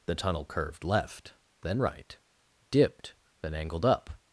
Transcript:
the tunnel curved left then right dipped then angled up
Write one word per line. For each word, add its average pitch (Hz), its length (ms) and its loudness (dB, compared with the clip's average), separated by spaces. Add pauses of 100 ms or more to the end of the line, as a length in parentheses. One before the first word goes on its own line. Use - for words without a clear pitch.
the 82 100 0
tunnel 80 300 -2
curved 73 380 -6
left - 500 -2 (280)
then 104 200 -2
right - 380 -4 (540)
dipped - 440 4 (260)
then 78 120 -4
angled 80 320 -2
up - 240 2 (240)